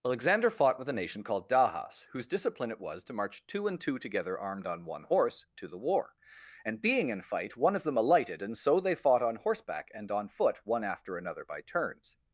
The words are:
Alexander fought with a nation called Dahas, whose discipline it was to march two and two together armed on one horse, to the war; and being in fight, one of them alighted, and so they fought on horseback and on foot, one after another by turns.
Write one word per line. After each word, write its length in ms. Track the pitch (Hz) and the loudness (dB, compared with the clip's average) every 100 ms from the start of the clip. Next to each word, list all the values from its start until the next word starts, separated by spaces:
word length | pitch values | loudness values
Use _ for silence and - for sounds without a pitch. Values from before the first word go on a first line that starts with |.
Alexander 460 | 123 127 151 214 226 | 0 0 2 4 2
fought 300 | - 139 127 | 6 4 4
with 100 | 131 | -2
a 40 | |
nation 280 | 117 90 104 | -2 -2 -6
called 260 | 104 101 90 | -2 -2 4
Dahas, 600 | 127 120 82 - - - | 6 6 2 -8 -12 -10
whose 140 | 127 120 | -10 -4
discipline 460 | 190 - - 120 | -2 -2 -2 -6
it 80 | 110 | -4
was 240 | 87 82 | -8 -8
to 80 | - | -8
march 340 | 113 101 - - | -4 -4 -6 -8
two 200 | 202 208 | -4 -2
and 140 | 180 | -2
two 180 | - 131 | -2 -4
together 400 | 117 98 87 92 | -2 -2 -2 -4
armed 260 | 98 98 92 | -4 -6 -6
on 200 | 85 85 | -6 -8
one 180 | 76 | -10
horse, 420 | 76 185 120 - - - | 2 4 4 0 -16 -14
to 100 | 87 | -12
the 100 | 90 | -6
war; 380 | 135 190 - _ - - - - | 0 0 -2 _ -20 -20 -20 -8
and 160 | 110 110 | -6 -2
being 300 | 214 262 151 | 0 2 0
in 100 | 101 | -4
fight, 380 | - 90 98 117 | -4 -4 -4 2
one 180 | 156 196 | 2 2
of 80 | |
them 140 | 156 127 | 0 2
alighted, 440 | 117 165 - 82 | 6 4 4 -6
and 160 | 98 113 | -6 0
so 220 | 143 175 | 2 4
they 160 | 185 165 | 2 0
fought 260 | 143 123 | 4 4
on 140 | 120 113 | 2 -2
horseback 560 | 214 214 - 78 - | -2 -4 -4 -8 -8
and 160 | 110 104 | -14 -4
on 200 | 104 101 | -2 -4
foot, 360 | - 156 - 101 | 0 0 0 -2
one 200 | 117 104 | -2 0
after 320 | 87 - 87 | -6 -6 -6
another 260 | 87 76 | -6 -8
by 160 | 73 76 | -10 -10
turns. 560 | - 175 120 - - - _ | -4 -2 -2 -6 -20 -20 _